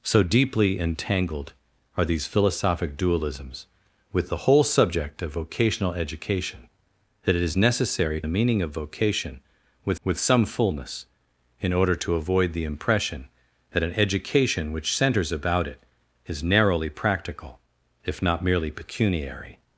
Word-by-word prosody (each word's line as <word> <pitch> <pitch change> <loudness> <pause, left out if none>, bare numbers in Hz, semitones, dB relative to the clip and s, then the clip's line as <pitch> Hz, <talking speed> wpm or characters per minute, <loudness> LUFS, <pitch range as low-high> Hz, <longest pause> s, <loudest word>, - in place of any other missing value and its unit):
So 110 -3 +5
deeply 105 -2 +3
entangled 85 -2 -2 0.4
are 85 - +3
these 80 -2 -1
philosophic 90 -6 +1
dualisms 70 -6 -3 0.5
with - - -1
the - - -5
whole 145 +3 +8
subject 75 - +1
of 85 -5 -5
vocational 95 +4 -1
education, 85 -4 -4 0.6
that 95 - +3
it 85 - 0
is 85 0 -1
necessary 105 -8 +2
the 75 - -5
meaning 110 +3 +2
of 75 -3 -5
vocation 100 +8 -2 0.4
with - - -2
with - - -1
some 125 -3 +5
fullness 95 - -3 0.5
in 90 - -1
order 90 0 +3
to 85 - -1
avoid 90 +2 +1
the 85 -1 -4
impression 70 -3 -1 0.4
that 85 - +1
an 85 +1 -3
education 100 - +1
which 80 0 -1
centers 110 - +2
about 85 +1 0
it - - -13 0.4
is 80 -3 -7
narrowly 90 -4 +4
practical, 75 - -4 0.4
if - - -6
not 85 -1 +1
merely 90 -4 +1
pecuniary. 85 - -4
85 Hz, 140 wpm, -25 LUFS, 80-100 Hz, 0.6 s, whole